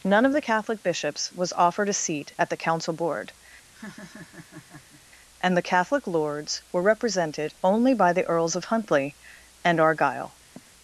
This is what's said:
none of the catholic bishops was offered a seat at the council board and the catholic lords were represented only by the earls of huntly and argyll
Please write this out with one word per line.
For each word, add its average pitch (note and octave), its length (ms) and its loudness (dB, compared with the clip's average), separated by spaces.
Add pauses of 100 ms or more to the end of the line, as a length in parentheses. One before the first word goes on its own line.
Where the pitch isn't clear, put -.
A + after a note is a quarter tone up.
none G3+ 220 6
of C4+ 80 4
the D4 80 2
catholic A3 420 -2
bishops D3+ 480 -4
was F3+ 220 -6
offered F3 380 2
a G3+ 40 -2
seat - 440 -6
at E3+ 100 0
the E3 80 -4
council E3 380 -2
board D3+ 400 -6 (2000)
and F3+ 160 0
the F3 140 0
catholic F#3+ 380 0
lords D3+ 680 -4
were F3+ 100 0
represented F3+ 840 0
only A#3 320 4
by F3+ 180 4
the F3 120 0
earls E3 300 0
of F3 100 -4
huntly D3+ 520 0 (460)
and E3+ 160 2
argyll D#3 560 2 (480)